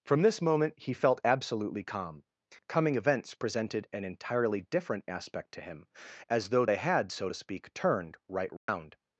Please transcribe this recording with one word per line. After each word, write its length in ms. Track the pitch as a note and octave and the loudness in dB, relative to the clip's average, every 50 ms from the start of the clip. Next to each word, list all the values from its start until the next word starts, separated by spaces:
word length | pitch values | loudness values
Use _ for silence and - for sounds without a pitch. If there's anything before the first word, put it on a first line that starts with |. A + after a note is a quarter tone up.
| _ | _
From 200 | - C#3+ D3+ F3+ | 4 4 6 6
this 180 | A3 G#3 - | 4 4 4
moment 320 | E3+ D#3+ D#3 D3+ D3+ D#3 - | 2 2 4 4 2 0 -2
he 200 | _ - - B2 | _ -6 -6 -2
felt 240 | - - C3+ B2+ - - | 4 4 4 4 6 4
absolutely 600 | A#2 C3 C3+ - - B2 A2 G#2 F#2 - G#2 F#2 | 4 4 4 2 -4 -2 -2 -2 -4 -4 -6 -8
calm. 400 | - - G2+ F#2 E2 D#2 C#2+ _ _ _ _ _ _ - - _ | -6 -6 -6 -6 -6 -10 -14 _ _ _ _ _ _ -20 -20 _
Coming 280 | - - E3 D#3+ D#3 C#3 | 0 0 2 4 4 2
events 400 | A#2 F#2+ C#3+ C#3 A2+ - - - | 4 4 2 2 2 -2 -8 -8
presented 520 | _ - A2 - A#2 A2+ G#2+ - A2 G2+ - - | _ -4 -2 0 -2 -2 0 -2 -4 -4 -4 -8
an 100 | G#2 G2 | -8 -8
entirely 580 | F#2+ F2+ _ - - A#2+ B2 A#2+ A2 G#2 G2+ | -8 -10 _ -6 -2 0 2 2 2 0 -2
different 420 | F2+ _ - F3+ F3+ - A2+ G2 - | -2 _ -2 -2 -2 -2 -6 -6 -6
aspect 440 | - F#2 F2+ - - - F2 - _ | -8 -10 -8 -10 -8 -8 -8 -8 _
to 100 | - F2 | -14 -14
him, 240 | E2+ F2 E2 D2 - _ _ - - - - - - | -12 -12 -14 -14 -18 _ _ -20 -20 -18 -18 -20 -4
as 220 | _ A#2 A#2 G2 F#2+ | _ -2 -2 0 2
though 160 | A#2+ B2 | 2 4
they 140 | B2 A2+ G#2 | 4 4 2
had, 340 | F#2 - E3 F#3 C#3+ G#2+ F#2+ | 2 2 2 2 2 2 0
so 200 | - - G2+ | -6 -6 -4
to 60 | F#2 E2+ | -4 -6
speak, 400 | - - - G2 F2 - - _ | -6 -8 -10 -10 -10 -10 -12 _
turned 440 | - - F#3 C3+ G2 E2+ D#2+ - _ _ | 0 2 2 2 2 -2 -8 -14 _ _
right 240 | - F#2+ F#2 F#2+ F#2 | -6 -4 -4 -4 -4
round. 460 | - - _ - G#2 F2 D#2+ D2+ - _ _ _ _ | -6 -8 _ -4 -6 -6 -6 -14 -20 _ _ _ _